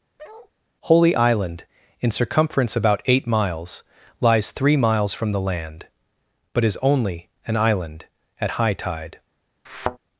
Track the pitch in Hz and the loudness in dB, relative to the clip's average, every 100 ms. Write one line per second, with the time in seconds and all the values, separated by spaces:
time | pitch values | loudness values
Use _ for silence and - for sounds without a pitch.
0 | _ _ 311 440 480 _ _ _ - 165 | _ _ -20 -20 -20 _ _ _ 2 4
1 | 170 - 120 113 92 85 - _ _ _ | 4 2 2 2 -2 -8 -14 _ _ _
2 | 120 - 120 - 160 - 120 117 107 104 | -2 0 0 0 0 0 0 2 2 2
3 | - 131 131 110 98 82 87 - _ _ | 2 0 2 0 0 -4 -8 -10 _ _
4 | - _ 117 113 - - 139 147 117 110 | -20 _ 2 4 0 0 2 4 2 2
5 | 104 - 107 101 95 87 80 80 - _ | 0 -2 -2 -2 -2 -4 -8 -14 -20 _
6 | _ _ _ _ _ - 113 - 135 143 | _ _ _ _ _ 0 0 0 2 2
7 | 107 85 - _ - 110 113 101 82 78 | 0 -6 -14 _ -4 0 0 0 -4 -12
8 | - _ _ _ 101 - 113 101 95 82 | -18 _ _ _ -6 -2 -2 -2 -6 -6
9 | 80 - _ _ _ _ - - - - | -10 -16 _ _ _ _ -20 -6 -6 -6
10 | _ | _